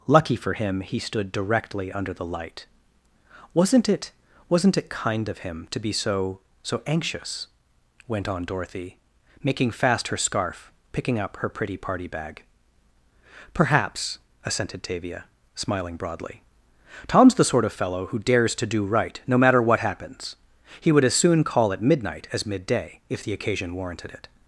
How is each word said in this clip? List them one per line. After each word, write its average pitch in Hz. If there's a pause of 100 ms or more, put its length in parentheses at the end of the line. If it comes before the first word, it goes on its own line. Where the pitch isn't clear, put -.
Lucky 143
for 95
him 95
he 110
stood 104
directly 101
under 92
the 87
light." 85 (840)
"Wasn't 196
it - (380)
wasn't 175
it -
kind 110
of 104
him 85
to -
be 107
so 95 (240)
so -
anxious?" - (600)
went 107
on 90
Dorothy, 92 (460)
making 131
fast 120
her 101
scarf - (220)
picking 127
up 95
her 113
pretty 101
party 90
bag. 78 (1080)
"Perhaps," - (260)
assented -
Tavia, 87 (280)
smiling 90
broadly. - (640)
"Tom's 240
the 160
sort 117
of 104
fellow 92
who 117
dares 120
to 117
do 104
right, 98
no 127
matter 127
what 113
happens. - (440)
He 165
would 143
as 120
soon 165
call 113
at 95
midnight 104
as 101
midday, 98
if 120
the 107
occasion 92
warranted 90
it. - (180)